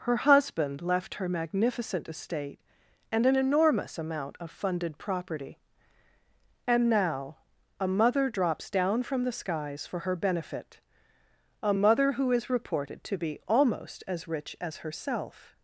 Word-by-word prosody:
"Her 240 -1 +3
husband 255 - +5
left 180 +1 -1
her 185 -3 -3
magnificent 190 +3 -1
estate, 155 -2 -6 0.5
and 225 +2 +3
an 260 +1 +6
enormous 290 - +3
amount 155 -3 -5
of 170 -1 -8
funded 175 -4 -3
property; 180 -7 -5 1.1
and 240 -1 +4
now 160 -10 +1 0.4
a 190 - 0
mother 240 +8 +3
drops 180 - -1
down 195 +6 +2
from 250 -1 -1
the 250 - 0
skies 150 -9 -5
for 175 - -5
her 185 +2 -1
benefit 180 -2 -3 0.8
a 205 -1 +3
mother 225 +8 +5
who 265 -1 0
is 240 -1 +1
reported 235 - -3
to 195 - -3
be 155 -4 -4
almost 240 +4 +2
as 175 -3 -4
rich 160 -2 -5
as 165 -3 -5
herself." 155 -1 -6
185 Hz, 140 wpm, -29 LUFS, 165-240 Hz, 1.1 s, an